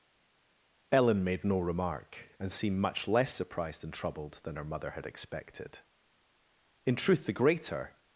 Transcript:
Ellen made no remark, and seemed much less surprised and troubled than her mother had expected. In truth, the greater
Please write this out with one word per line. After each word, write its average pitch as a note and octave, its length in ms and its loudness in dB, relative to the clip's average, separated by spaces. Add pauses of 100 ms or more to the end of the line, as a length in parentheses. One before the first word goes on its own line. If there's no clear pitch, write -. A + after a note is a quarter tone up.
(880)
Ellen A#2+ 320 6
made F#2 220 0
no G2 140 4
remark, F2 840 -4
and F#2+ 100 -4
seemed G2 280 2
much G2 280 -2
less A#2+ 280 4
surprised E2 500 -4
and D#2+ 80 -8
troubled D2+ 520 -8
than D#2 120 -8
her D2+ 80 -8
mother D2+ 280 -6
had C2+ 120 -10
expected. - 760 -10 (1040)
In B2+ 120 2
truth, - 300 4
the G#2+ 80 -2
greater A#2+ 640 0 (180)